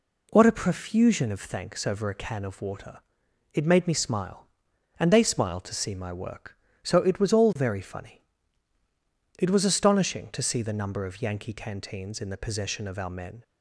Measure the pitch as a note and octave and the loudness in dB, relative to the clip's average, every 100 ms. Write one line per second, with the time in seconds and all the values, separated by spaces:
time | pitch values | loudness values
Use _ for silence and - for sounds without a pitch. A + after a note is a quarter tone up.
0 | _ _ _ G3+ A3+ A3+ F#3 E3 - A3 | _ _ _ 8 8 6 -2 -2 -2 4
1 | A#3 F#3+ B2 G2 - G2+ F#2 - - G#2 | 4 4 -2 -4 -6 -8 -8 -6 -4 -2
2 | G#2 F#2+ - G#2+ G2 - G2+ G2 - - | -4 -6 -8 -6 -8 -8 -8 -8 -14 -20
3 | _ _ _ _ _ - D3+ F3+ F3+ D#3 | _ _ _ _ _ -2 4 4 4 -2
4 | - G#2+ F2+ E2 _ _ _ _ _ _ | -2 -4 -4 -14 _ _ _ _ _ _
5 | E3+ A3 A3 - G2 F2+ - - - F#2 | 4 6 4 0 -2 -2 -8 -8 -6 -6
6 | F2+ F2+ F#2+ - - _ _ _ - F3 | -8 -8 -10 -12 -20 _ _ _ 2 4
7 | F3 F3+ G3 A3 A3+ F3 B2+ G2 - - | 4 0 2 6 4 4 -2 -2 -8 -14
8 | - - _ _ _ _ _ _ _ _ | -14 -20 _ _ _ _ _ _ _ _
9 | _ _ _ - F3+ G3 G3 - G#3 G3+ | _ _ _ -4 2 2 2 4 4 4
10 | F3 G#2 G#2 - - B2 A2 G#2 G2 G2 | 2 -4 -10 -6 -4 -2 -4 -4 -4 -4
11 | F#2+ F#2 A2 G#2 - G#2 - G2 - G2 | -6 -4 -4 -4 -8 -10 -8 -10 -10 -10
12 | F#2+ A2 G2+ G2 - G#2+ G2 - G2+ F#2+ | -8 -8 -8 -6 -6 -4 -4 -6 -6 -6
13 | F2+ F2+ F2+ A2 _ _ | -8 -8 -10 -14 _ _